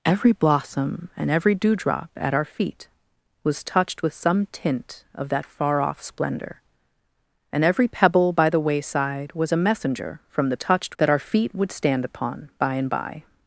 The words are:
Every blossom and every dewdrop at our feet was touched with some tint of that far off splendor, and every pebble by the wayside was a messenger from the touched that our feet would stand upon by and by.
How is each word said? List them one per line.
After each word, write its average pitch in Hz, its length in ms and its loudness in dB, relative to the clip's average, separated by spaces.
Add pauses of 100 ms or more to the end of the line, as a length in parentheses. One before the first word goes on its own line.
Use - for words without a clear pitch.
Every 202 260 4
blossom 151 840 0
and - 140 -2
every 165 240 2
dewdrop 202 600 0
at - 180 -2
our 147 120 0
feet - 420 -6 (560)
was 147 200 -2
touched - 380 0
with 156 120 -2
some 196 380 0
tint - 640 -6
of 139 160 -8
that 143 160 -2
far 147 360 0
off 147 200 -4
splendor, - 600 -6 (880)
and 147 120 0
every 185 240 2
pebble 180 460 4
by 160 160 4
the 160 100 2
wayside 143 760 -2
was 160 180 -2
a 165 60 2
messenger 170 720 -2
from 139 200 -2
the 127 80 -2
touched - 400 -2
that 147 120 2
our 147 80 4
feet - 360 -2
would 190 180 -2
stand 135 320 0
upon 139 540 -8
by 135 160 0
and 131 160 -2
by. - 340 -6 (220)